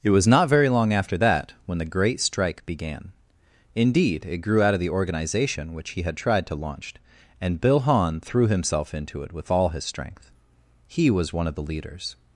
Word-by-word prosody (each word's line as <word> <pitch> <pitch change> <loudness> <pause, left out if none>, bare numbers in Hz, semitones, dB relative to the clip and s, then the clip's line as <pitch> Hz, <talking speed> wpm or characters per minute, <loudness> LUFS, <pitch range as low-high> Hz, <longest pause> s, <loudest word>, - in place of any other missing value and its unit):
It 105 - +2
was 100 +1 +5
not 130 +4 +7
very 145 0 +6
long 115 -4 +3
after 100 -2 0
that - - +2
when 90 - -5
the 80 - -4
"great 95 +8 0
strike" - - -1
began 80 +4 -9 0.6
indeed, 115 - +2
it 85 -1 -6
grew 105 +5 +2
out 105 0 +5
of 100 - 0
the 90 0 -2
organization 80 - -2
which 80 - -10
he 90 - -6
had 80 -3 -5
tried - - 0
to 80 - -6
launch 75 -2 -10 0.4
and 90 -3 -3
Bill 140 +4 +5
Hahn 90 - +2
threw 120 +7 +1
himself 85 -7 -1
into 75 -1 -8
it - - -13
with - - -12
all 90 0 +3
his 80 - -7
strength. - - -10 0.6
He 165 -4 +2
was 90 - 0
one 85 0 -2
of 80 - -6
the 75 - -7
leaders. 80 +1 -8
90 Hz, 205 wpm, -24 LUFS, 80-110 Hz, 0.6 s, not